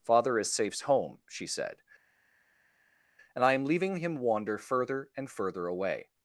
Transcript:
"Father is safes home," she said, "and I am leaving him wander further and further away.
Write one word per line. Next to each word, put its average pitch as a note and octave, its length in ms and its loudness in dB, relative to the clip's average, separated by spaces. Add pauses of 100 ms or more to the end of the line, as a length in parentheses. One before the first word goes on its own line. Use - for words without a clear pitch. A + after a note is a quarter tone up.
"Father A#2+ 340 4
is G#2 140 0
safes G#2 300 -2
home," A2+ 460 0
she - 200 -10
said, - 340 -6 (1500)
"and B2 100 2
I C3 80 8
am C3+ 120 2
leaving F3 320 0
him E3 220 -4
wander G#2+ 380 0
further C3 600 -2
and C3+ 140 -8
further F#2 360 -4
away. F2+ 440 -4 (140)